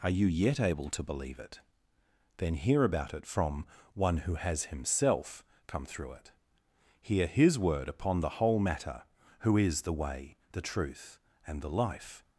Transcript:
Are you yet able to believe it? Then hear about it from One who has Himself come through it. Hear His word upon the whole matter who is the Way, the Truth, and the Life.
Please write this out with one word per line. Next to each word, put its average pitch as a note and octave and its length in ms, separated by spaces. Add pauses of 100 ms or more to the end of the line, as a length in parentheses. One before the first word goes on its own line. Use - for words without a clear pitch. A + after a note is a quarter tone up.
Are F#2 60
you F#2+ 180
yet F#2+ 320
able D#2 300
to D#2 140
believe C2+ 340
it? - 220 (760)
Then E2+ 180
hear B2 280
about D#2+ 300
it D2+ 120
from D2+ 420 (260)
One F2+ 240
who E2+ 180
has E2 300
Himself - 800 (240)
come C#2+ 160
through C2 300
it. - 180 (720)
Hear F#2+ 240
His D3 320
word D#2 300
upon F#2 320
the D#2 100
whole A2+ 300
matter D#2 440 (360)
who G#2 180
is F#2 240
the F2 100
Way, C#2+ 440 (160)
the - 100
Truth, - 580 (260)
and D2+ 140
the D2 100
Life. G2 540 (140)